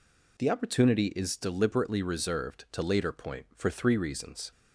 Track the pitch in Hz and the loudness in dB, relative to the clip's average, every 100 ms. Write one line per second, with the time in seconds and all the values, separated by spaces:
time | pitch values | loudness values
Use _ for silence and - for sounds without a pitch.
0 | _ _ _ - 131 240 - - 127 107 | _ _ _ -4 -2 -2 -2 4 6 6
1 | 101 - 92 - 98 90 107 127 - 104 | 2 0 -4 -4 -4 2 2 2 0 -2
2 | 90 85 85 82 65 - - - 85 101 | -2 -2 -2 -2 -4 -10 -12 -6 0 2
3 | 85 - - 67 - - 95 - 120 113 | 0 -6 -10 -10 -14 -4 -4 2 2 2
4 | 80 67 - 67 - _ _ | 0 -6 -10 -12 -14 _ _